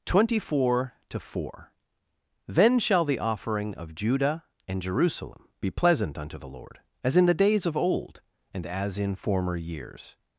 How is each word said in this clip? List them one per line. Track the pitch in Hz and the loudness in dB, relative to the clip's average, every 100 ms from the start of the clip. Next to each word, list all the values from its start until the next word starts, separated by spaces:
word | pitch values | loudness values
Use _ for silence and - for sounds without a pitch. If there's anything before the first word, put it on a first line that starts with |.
Twenty | - 185 220 226 - 147 | 2 2 4 0 0 0
four | 127 123 131 _ _ | 2 2 -2 _ _
to | 107 | -10
four | - 98 71 - - _ _ _ _ _ _ _ - | -6 -6 -6 -10 -20 _ _ _ _ _ _ _ -2
Then | 104 220 254 | 4 6 4
shall | - 190 | 2 2
the | 147 139 | 2 0
offering | 110 110 - 107 104 | -2 -2 -2 -2 -4
of | 71 82 | -6 -10
Judah | 80 107 131 139 160 _ _ - | -2 0 2 0 -2 _ _ -6
and | 95 | -4
Jerusalem | 90 95 165 - 64 - - _ | -2 2 0 0 -10 -14 -20 _
be | 98 | -4
pleasant | - 175 147 90 73 | 2 2 4 0 -4
unto | 76 76 | -10 -10
the | 67 | -12
Lord, | 65 55 - _ _ | -14 -16 -20 _ _
as | 127 160 | 2 4
in | 180 | 4
the | |
days | 165 202 214 175 | 4 2 2 0
of | 151 | 0
old, | 175 127 - - _ _ _ | 0 0 -4 -16 _ _ _
and | 98 85 | -6 -4
as | 92 101 95 | -2 -2 -2
in | 101 | -2
former | 95 - 95 92 87 | -2 0 0 0 -2
years. | 82 80 57 - - - _ | -4 -6 -8 -14 -20 -20 _